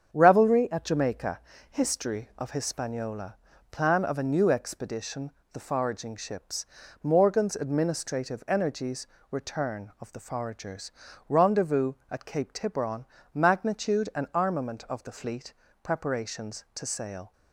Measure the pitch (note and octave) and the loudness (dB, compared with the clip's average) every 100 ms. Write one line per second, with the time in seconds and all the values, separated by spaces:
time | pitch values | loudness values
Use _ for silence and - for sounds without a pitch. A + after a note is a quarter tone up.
0 | _ D3 E3+ G3 A3 A#3 B3 E3 - D3+ | _ 8 10 10 6 4 2 -2 0 2
1 | C3 A2 G#2+ F2 - - - - C4+ - | 2 0 -6 -6 -12 -20 -10 -2 -2 0
2 | B2 G#2+ B2 - B2+ C#3+ - - A#2+ A#2 | -4 -6 -8 -10 -6 -4 -6 -6 -6 -4
3 | A2+ G#2+ F#2+ - _ _ _ - D#3 F3 | -6 -6 -10 -14 _ _ _ 0 2 2
4 | - C#3+ C3+ D3+ G3+ B2 - - A#2+ A2+ | 2 -2 0 4 4 4 0 -10 -6 -6
5 | - C#3 C#3+ _ _ B2 - C3+ B2+ A2+ | -8 -10 -10 _ _ -16 -4 -2 -2 -4
6 | A#2 A2 - G2 _ - - - - - | -10 -12 -10 -12 _ -12 -12 -20 -20 -8
7 | D3 E3 G3 A3 G#3 - C3+ C#3+ E3 D#3 | 2 6 6 4 0 -2 -2 0 0 -2
8 | - C3+ C3 A#2+ - G3 E3 - B2+ B2+ | -6 -6 -6 -8 -2 0 0 -2 -6 -6
9 | - _ _ C#3 - - C3+ G#2+ G2+ _ | -12 _ _ -8 -6 -4 -4 -4 -10 _
10 | G#2 A2+ - B2+ A#2 G#2+ G#2 F#2+ - _ | -16 -16 -8 -6 -6 -8 -12 -12 -14 _
11 | - - _ D3 F#3+ G#3 E3+ C#3+ C3 C3+ | -20 -20 _ 4 6 4 2 2 0 -4
12 | _ C3 - D#3 B2 - G#3+ C#3+ A#2 A2+ | _ -12 -6 -6 -6 -6 -6 -2 -4 -6
13 | - - _ D3 E3+ F#3+ A3 G#3 - G#3 | -12 -20 _ 2 2 4 -2 -4 0 0
14 | G#3 D3 C3+ E3+ F#3+ E3+ B2 A#2 - B2+ | 0 -4 -4 -2 0 -2 -4 -10 -8 -10
15 | - - A#2+ A#2+ - _ _ _ - D#3+ | -10 -10 -8 -8 -10 _ _ _ -6 -4
16 | D3 B2 A2+ - A2 A2 _ - C#3 - | -2 -4 -4 -10 -10 -12 _ -12 -10 -8
17 | G#2+ F#2+ F#2+ _ _ | -8 -10 -14 _ _